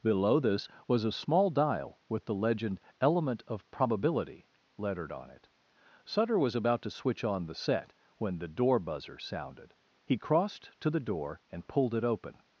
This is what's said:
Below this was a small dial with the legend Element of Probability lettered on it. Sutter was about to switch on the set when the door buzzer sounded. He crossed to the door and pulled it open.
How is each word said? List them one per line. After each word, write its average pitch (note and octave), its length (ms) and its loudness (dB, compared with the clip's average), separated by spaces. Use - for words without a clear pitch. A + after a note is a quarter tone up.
Below G#2+ 360 4
this G#2 280 0
was A#2+ 180 2
a A2 60 2
small F3+ 380 2
dial C3 500 0
with A2 160 -2
the A2+ 80 -2
legend G#2+ 460 0
Element C#3+ 480 2
of G#2+ 220 -8
Probability A#2 760 0
lettered F2+ 340 -4
on C2 180 -10
it. C2 180 -20
Sutter A3 340 0
was B2 160 2
about A#2 280 2
to A2 60 -4
switch - 340 -2
on G2 220 0
the D#2+ 100 -8
set - 380 -2
when F#2+ 220 -2
the E2+ 80 -6
door B2 320 2
buzzer D#2+ 400 -6
sounded. - 540 -10
He - 140 0
crossed - 600 0
to D#3 100 -2
the D#3 100 0
door E2+ 400 -4
and E2+ 160 -10
pulled B2+ 260 0
it A2+ 100 0
open. - 380 -4